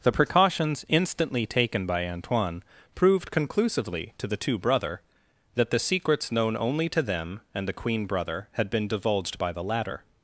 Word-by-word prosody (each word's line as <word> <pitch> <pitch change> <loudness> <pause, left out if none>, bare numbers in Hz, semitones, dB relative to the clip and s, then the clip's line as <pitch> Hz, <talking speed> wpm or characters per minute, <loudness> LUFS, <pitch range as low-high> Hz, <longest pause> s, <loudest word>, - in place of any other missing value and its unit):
The 125 - +6
precautions 160 +1 +4
instantly 160 -7 +2
taken 115 -5 +1
by 90 0 -1
Antoine 90 0 -2 0.3
proved 185 0 +4
conclusively 205 +9 -1
to - - -5
the - - -2
two - - -1
brother - - 0 0.5
that - - +2
the - - +2
secrets 175 -6 +1
known 110 -1 +1
only 145 +9 0
to 160 - +2
them 90 - -4
and 100 -1 -4
the 95 - -2
queen 115 -3 -2
brother 95 +1 -3
had 110 -4 -1
been 105 0 0
divulged 100 -3 -1
by 90 -1 -2
the 85 +1 -7
latter. 110 +3 -3
115 Hz, 170 wpm, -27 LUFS, 95-155 Hz, 0.5 s, The